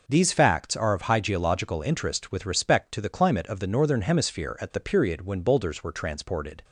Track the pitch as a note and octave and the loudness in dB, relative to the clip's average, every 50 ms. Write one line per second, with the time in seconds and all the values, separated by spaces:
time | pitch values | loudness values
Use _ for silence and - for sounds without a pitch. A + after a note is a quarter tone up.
0 | _ - C3 E3 F#3 - - - D3+ A2+ E2+ C#2+ - - - - A2+ A2 G2+ F2+ | _ 2 4 4 4 4 4 6 6 6 6 2 -2 -6 -4 0 0 0 0 0
1 | - - A#2 A2 G2 - G2 F2 E2+ E2+ F2+ F2 - - F2 D#2+ D2 C3 E3 - | 2 0 0 2 2 0 -2 0 2 2 0 0 -2 -6 -6 -4 -2 -2 -2 -2
2 | - D#2+ C#2 - - - - F#2 - F#2+ F2 - - - D3+ G#2+ - _ - A#2+ | -2 -4 -4 -4 -8 -6 -8 -6 -6 -2 -4 -2 2 2 2 2 0 _ -10 -6
3 | G#2 G2 - - F3+ F#3 C3 F2 E2 - G#2+ F#2 G2 F#2 G2+ C3 D#3 D3 C#3+ A#2 | -6 -8 0 2 2 2 2 0 -2 -4 -6 -6 -4 -2 0 0 2 2 0 0
4 | F#2 C#3+ F3 D#3+ - - - - D#2+ B1 - - G#2+ - - - _ - - G3 | 0 0 0 0 0 -2 -4 -6 -6 -6 -6 -8 -10 -6 -6 -6 _ 0 2 2
5 | C#3 F2+ E2 - F2 F#2+ G2+ F#2 E2+ B2 C3+ C3 F#2+ E2 D2+ - - E2+ - - | 4 2 0 -4 -4 -6 -6 0 2 4 4 4 2 -2 -6 -6 -10 -8 -8 -6
6 | - E2 D2+ D2 - - F#2 D#2+ D2 D2 - - - _ | -6 -6 -6 -6 -6 -6 -6 -4 -4 -8 -12 -16 -20 _